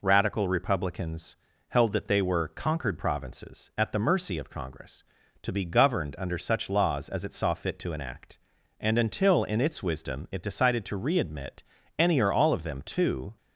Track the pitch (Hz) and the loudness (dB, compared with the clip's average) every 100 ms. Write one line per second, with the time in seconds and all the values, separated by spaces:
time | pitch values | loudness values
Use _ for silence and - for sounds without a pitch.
0 | 98 98 101 110 95 92 - 95 90 - | 6 6 6 0 0 0 2 0 0 -4
1 | 82 82 - - _ _ _ 123 117 101 | -6 -6 -10 -16 _ _ _ 2 2 0
2 | - 101 92 87 80 - - 160 104 80 | 2 2 4 2 0 -2 -2 0 -2 -2
3 | 90 73 69 - - - - - 110 104 | -2 -2 -4 -10 -12 -12 -10 -2 0 2
4 | 120 185 - 80 69 76 65 64 - - | 2 0 0 -4 -4 -8 -8 -12 -16 -16
5 | _ _ _ _ - 98 87 117 135 113 | _ _ _ _ -4 -2 2 4 4 2
6 | 73 71 90 87 - 113 - 101 90 73 | -4 -4 -4 -4 0 -2 0 2 2 0
7 | 71 90 85 - 95 82 92 - 90 78 | -4 -4 -4 -2 -2 0 -4 -4 -6 -6
8 | 65 62 - - _ _ _ _ 110 113 | -6 -10 -18 -20 _ _ _ _ 0 2
9 | 113 - 196 151 - 107 139 - 92 78 | 2 2 4 4 2 0 0 0 -2 -2
10 | - 67 - 95 104 - 127 120 - 98 | -4 -6 -6 -6 -4 0 2 0 -4 -4
11 | 120 180 87 76 69 - _ _ _ - | 0 0 -2 -6 -10 -12 _ _ _ 0
12 | 170 151 101 87 156 107 78 69 - - | 2 4 4 4 2 2 -2 -6 -6 0
13 | 165 69 67 - _ | 0 0 -6 -12 _